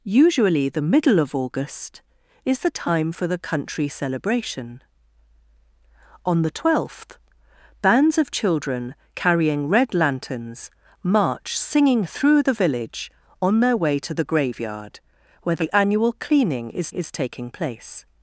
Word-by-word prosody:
Usually 220 - +4
the 155 +3 -3
middle 225 - +4
of 145 -2 -1
August 135 +2 -6 0.4
is 260 -1 -1
the 350 - +1
time 165 - -1
for 175 +1 -4
the 180 +1 -2
country 150 -2 -4
celebration. 135 - -4 1.4
On 175 -2 +2
the 160 - +1
twelfth, 325 - -2 0.6
bands 305 +6 +5
of 310 -4 +1
children 135 - -2 0.2
carrying 155 -5 +1
red 235 - +3
lanterns 130 -7 -3 0.3
march 200 +3 +1
singing 275 -7 +3
through 290 - +3
the 265 -5 0
village 130 - -2 0.3
on 200 +5 +3
their 245 0 +4
way 150 -8 +1
to 160 +3 -7
the 160 - -1
graveyard, 115 -9 -3 0.4
where 170 -1 -1
the 165 -2 -2
annual 210 +3 +3
cleaning 185 - 0
is 175 +4 -5
is 180 -3 -7
taking 125 -4 -6
place. 120 -2 -8
170 Hz, 130 wpm, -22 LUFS, 140-230 Hz, 1.4 s, bands